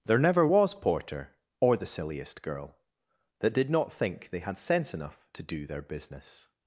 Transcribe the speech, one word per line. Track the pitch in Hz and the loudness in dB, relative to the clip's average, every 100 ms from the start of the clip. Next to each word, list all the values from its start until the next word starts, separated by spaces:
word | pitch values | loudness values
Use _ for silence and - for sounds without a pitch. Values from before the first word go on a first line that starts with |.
There | - 117 | 4 4
never | 156 180 | 6 6
was | 151 196 196 | 6 6 4
porter | - - 80 - 71 71 _ _ _ | 2 0 0 -4 -10 -10 _ _ _
or | 123 | 4
the | 117 | 4
silliest | 92 - 80 73 67 - | 2 -2 -2 -6 -8 -8
girl, | - 71 71 _ _ _ _ _ _ _ | -8 -8 -10 _ _ _ _ _ _ _
that | 110 | 0
did | 110 135 | 0 2
not | 160 - | 0 0
think | - 104 - - | -2 -4 -4 -8
they | 87 | -8
had | 95 95 | -6 -4
sense | - 175 151 | 0 0 0
enough | 85 76 - _ | -6 -10 -12 _
to | - | -14
do | 80 80 73 | -8 -8 -6
their | 73 | -10
business. | 71 76 - 71 - - - _ | -8 -10 -8 -12 -14 -16 -16 _